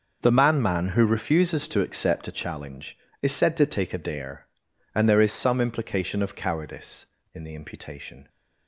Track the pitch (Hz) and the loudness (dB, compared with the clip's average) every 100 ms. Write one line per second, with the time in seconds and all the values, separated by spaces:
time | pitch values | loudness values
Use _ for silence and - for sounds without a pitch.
0 | _ _ 123 123 143 156 107 87 92 92 | _ _ 4 6 4 4 2 2 0 2
1 | 113 110 - 160 175 156 - 104 92 - | 4 2 2 2 4 0 0 0 0 0
2 | 90 - - - 90 76 71 65 - - | 2 0 -4 -6 -6 -8 -10 -12 -16 -18
3 | _ _ 139 - 170 147 143 - 92 90 | _ _ 0 2 2 2 0 0 -2 -4
4 | 82 73 67 73 _ _ _ _ _ - | -6 -8 -10 -14 _ _ _ _ _ 0
5 | 110 107 107 - 127 127 120 113 - 95 | 4 4 4 4 2 0 -2 -4 -4 -4
6 | 90 101 101 - 98 82 73 73 - - | -2 -2 -4 -4 -4 -4 -8 -10 -6 -8
7 | - _ _ 87 80 78 76 - - 71 | -10 _ _ -12 -10 -12 -12 -14 -12 -12
8 | - 67 71 _ _ _ | -14 -16 -20 _ _ _